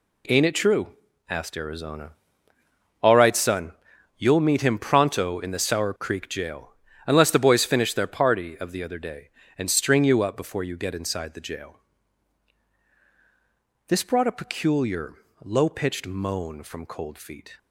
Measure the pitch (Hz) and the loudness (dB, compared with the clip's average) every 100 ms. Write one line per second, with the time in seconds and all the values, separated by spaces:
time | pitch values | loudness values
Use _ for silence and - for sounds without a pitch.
0 | _ _ - 131 160 165 202 180 90 _ | _ _ 0 2 4 2 2 2 -2 _
1 | _ _ _ 85 - 82 78 80 80 78 | _ _ _ -8 -6 -10 -8 -10 -10 -12
2 | 76 76 _ _ _ _ _ _ _ _ | -14 _ _ _ _ _ _ _ _ _
3 | 110 117 117 - - 98 82 - _ _ | 6 8 8 4 0 -2 -6 -16 _ _
4 | _ _ 117 160 156 143 135 107 - 143 | _ _ 2 4 4 2 0 -2 2 2
5 | 143 - 90 90 92 92 - 110 104 98 | 2 0 -4 -4 -6 -6 -2 0 -2 -6
6 | - 98 - 95 82 73 - _ _ _ | -6 -6 -6 -8 -8 -10 -18 _ _ _
7 | - 147 156 139 135 120 - 127 113 - | 2 4 6 4 6 4 4 0 0 -2
8 | 98 - 135 107 87 80 90 92 85 87 | -6 0 0 0 -4 -10 -10 -8 -8 -10
9 | 82 73 - _ _ - 92 - - 139 | -10 -12 -18 _ _ -10 -2 -2 2 4
10 | 139 123 98 - 87 101 92 87 95 85 | 6 4 2 -4 -8 -8 -6 -6 -6 -6
11 | 85 87 80 76 - 73 71 _ _ _ | -8 -8 -8 -12 -12 -12 -12 _ _ _
12 | _ _ _ _ _ _ _ _ _ _ | _ _ _ _ _ _ _ _ _ _
13 | _ _ _ _ _ _ _ _ _ 180 | _ _ _ _ _ _ _ _ _ -2
14 | - 247 254 - - - 160 147 123 87 | 0 0 0 -4 -12 -2 0 0 0 -4
15 | 69 - _ _ - 113 156 - 143 - | -8 -14 _ _ -2 0 0 0 -4 -4
16 | 92 95 98 95 82 76 78 85 80 - | -8 -6 -4 -4 -6 -10 -14 -14 -12 -12
17 | 78 76 - 73 - - _ | -12 -12 -18 -18 -18 -20 _